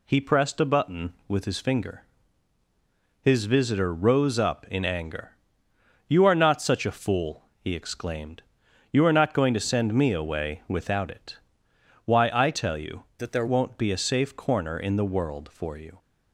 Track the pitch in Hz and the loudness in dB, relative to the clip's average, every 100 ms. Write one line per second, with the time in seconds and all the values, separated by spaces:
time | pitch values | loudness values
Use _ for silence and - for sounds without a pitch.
0 | _ 139 135 143 143 - 147 143 - 87 | _ -2 2 2 2 -2 0 0 0 -6
1 | 85 - _ 98 101 92 - 131 95 - | -8 -10 _ -4 -2 -4 -2 -2 -4 -12
2 | _ _ _ _ _ _ _ _ _ _ | _ _ _ _ _ _ _ _ _ _
3 | _ _ 135 127 104 135 120 101 92 85 | _ _ 2 2 2 0 2 0 -2 2
4 | 104 135 143 117 101 73 - 95 90 87 | 2 4 2 0 0 -2 -6 -4 -2 -4
5 | 82 - - _ _ _ _ _ _ _ | -6 -12 -16 _ _ _ _ _ _ _
6 | _ 165 196 170 160 147 - 123 104 - | _ 4 6 6 4 2 0 0 -2 -6
7 | - 92 80 - _ _ - 85 - - | -2 -2 -2 -10 _ _ -6 -6 -8 -10
8 | 90 78 78 80 _ _ _ _ _ 131 | -8 -8 -10 -16 _ _ _ _ _ 2
9 | 165 156 151 - 135 110 - 123 113 117 | 4 4 2 2 2 0 0 0 2 2
10 | 143 87 78 76 76 76 - 90 - 101 | 2 0 -2 -4 -4 -8 -6 -6 -2 -4
11 | 92 - - - _ _ _ _ _ _ | -4 -10 -20 -20 _ _ _ _ _ _
12 | - 117 117 117 143 156 95 78 78 90 | 2 2 4 2 0 0 -4 -4 -8 -14
13 | _ _ 120 127 117 127 127 - 107 92 | _ _ -6 -4 0 0 0 -2 -2 -2
14 | - 127 135 - - 117 80 82 98 101 | -2 -2 -2 -4 -2 -2 -2 -4 -2 0
15 | 101 92 80 73 76 - 82 76 80 90 | 0 -2 -4 -8 -14 -10 -8 -8 -14 -20
16 | _ _ _ | _ _ _